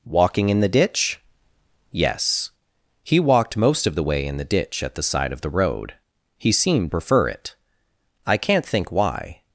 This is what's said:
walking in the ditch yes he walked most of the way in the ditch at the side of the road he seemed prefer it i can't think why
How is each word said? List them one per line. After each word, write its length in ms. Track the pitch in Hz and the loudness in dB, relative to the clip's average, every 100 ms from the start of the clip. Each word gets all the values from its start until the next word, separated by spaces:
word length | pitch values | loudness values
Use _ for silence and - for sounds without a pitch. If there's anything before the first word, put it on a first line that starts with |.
walking 440 | - 80 90 - 101 | -2 2 2 2 2
in 100 | 101 | 2
the 100 | 101 | 4
ditch 520 | 117 190 - - - _ _ _ _ _ _ _ | 2 2 0 -4 -6 _ _ _ _ _ _ _
yes 600 | 82 71 - - - - _ _ _ _ _ | -2 -2 0 -4 -4 -8 _ _ _ _ _
he 160 | - 160 | 0 2
walked 380 | 147 123 113 107 | 4 2 2 2
most 300 | 120 151 104 | 2 2 -2
of 80 | |
the 80 | 80 | -2
way 220 | 76 73 | -2 -2
in 120 | 69 71 | -2 -6
the 80 | |
ditch 380 | 73 98 - - | -2 -2 -2 -6
at 120 | 69 | -8
the 80 | - | -6
side 300 | - 69 69 | -4 -2 -4
of 80 | 67 | -6
the 80 | 76 | -4
road 440 | 85 90 52 53 - _ _ _ _ | 0 0 -2 -10 -16 _ _ _ _
he 140 | 113 | 0
seemed 400 | - 190 151 85 | 0 2 0 0
prefer 400 | 85 - 131 65 | -4 2 2 2
it 280 | - - _ _ _ _ _ _ _ - | -4 -16 _ _ _ _ _ _ _ -2
i 120 | 104 | -2
can't 280 | - 196 - | 2 0 0
think 260 | 107 - | -4 -2
why 500 | 85 101 57 50 - _ | 0 0 -2 -12 -16 _